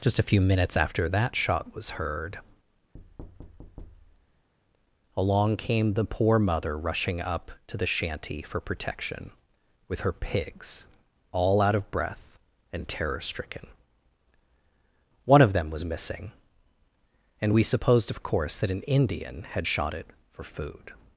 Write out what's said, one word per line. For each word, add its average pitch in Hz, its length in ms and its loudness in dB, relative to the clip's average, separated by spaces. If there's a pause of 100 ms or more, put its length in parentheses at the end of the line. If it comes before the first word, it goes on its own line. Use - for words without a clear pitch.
Just - 160 0
a - 120 0
few 101 120 6
minutes 92 340 2
after 82 320 0
that 104 280 -2
shot - 400 -2
was - 160 -4
heard, 80 480 -6 (2750)
along 101 420 2
came 110 360 0
the 104 120 0
poor 110 340 2
mother 82 360 0
rushing 82 460 -4
up 85 300 -6 (160)
to - 100 -10
the 92 80 -2
shanty 78 560 -4
for - 180 -8
protection, - 680 -8 (580)
with 90 120 -6
her 92 120 -2
pigs, - 760 -6 (440)
all 95 300 4
out 101 140 4
of 104 160 -2
breath - 480 -6 (340)
and 80 140 -6
terror 73 340 -4
stricken. - 460 -8 (1600)
One 139 160 10
of 107 120 8
them 82 160 0
was 78 160 -6
missing, - 460 -2 (1080)
and 107 140 2
we 110 100 6
supposed 120 480 4
of - 140 -8
course 80 360 0
that 98 120 0
an 95 120 -4
Indian 95 680 0
had 87 160 -2
shot - 300 -2
it 82 140 -10 (220)
for - 140 -14
food. 80 480 -10 (240)